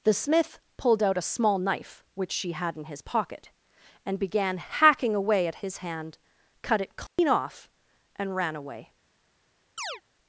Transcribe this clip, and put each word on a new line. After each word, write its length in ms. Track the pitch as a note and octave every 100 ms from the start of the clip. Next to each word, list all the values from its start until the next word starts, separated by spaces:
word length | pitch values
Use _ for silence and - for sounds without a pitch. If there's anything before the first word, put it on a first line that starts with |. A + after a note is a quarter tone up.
The 100 | A3
Smith 460 | G3+ - D#4+ D#4+ - _ -
pulled 260 | B3+ A3
out 140 | G3+ F#3+
a 40 |
small 380 | - - A3 F#3+
knife 440 | F#3+ D#3 - - _
which 160 | - F#3
she 220 | - F3+
had 220 | E3 F3
in 100 | D#3
his 160 | D3 C#3+
pocket, 500 | - A#3 F3+ - - _ _ _ - _
and 120 | - F#3+
began 400 | F#3+ G3+ F#3+ F#3
hacking 560 | - - D#4 C#4 A#3
away 340 | G#3 G3 G3+ E3+
at 80 |
his 220 | - F#3+ -
hand 400 | F3+ D#3+ D#3+ - _ _ _ _
cut 200 | - G#3+
it 140 | G3
clean 320 | - - - D#4+
off 420 | G3+ C#3 - - _ _ _ _
and 200 | - G3
ran 200 | F#3 E3+
away. 360 | D#3 C#3+ A#2 - _ _ _ _ _ _ _ _ - F#5 A#4+ _ _